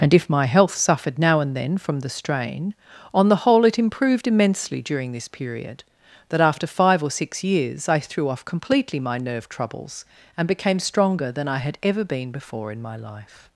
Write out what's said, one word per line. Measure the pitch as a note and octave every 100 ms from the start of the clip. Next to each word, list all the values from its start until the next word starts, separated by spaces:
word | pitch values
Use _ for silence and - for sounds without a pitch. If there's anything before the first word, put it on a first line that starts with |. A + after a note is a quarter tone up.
And | D3
if | E3+ -
my | C#3+ C3
health | E3 F#3+
suffered | - - E3 D#3 C#3
now | E3 D#3+
and | C#3
then | C3 B2+ F#3+
from | - C#3+
the | C3
strain, | - - C#3 A#2+ - F#3 - _ - -
on | F#3+ G3+
the | G3+
whole | - A3+
it | A#3 A3+
improved | A3+ - C4+ B3
immensely | B3 A3 G3+ G3 - C3
during | A#2+ C#3+ B2+
this | A#2+ -
period; | - B2+ A#2 - C3 _ _ _ - _
that | D#3+
after | D#3+ D3
five | E3 - F#3 F#3
or | D3
six | - D#3 -
years | F#3 F#3+ B2 C#3 D#3+
I | D#3
threw | - - C#3+
off | B2+
completely | - E3+ - C4+ C4 C#3+
my | C3 A#2+
nerve | B2+ A#2 -
troubles, | - A#2 - - - - _ _
and | - E3+
became | F#3+ G3+ F#3+
stronger | - - F#3+ F#3 C3
than | B2 C#3+
I | C3+
had | C#3 -
ever | G3+ G3+
been | G3+ C3 B2+
before | C3+ - A2+ G#2+
in | A2
my | A#2 A2
life. | A2 G#2 G#2 - _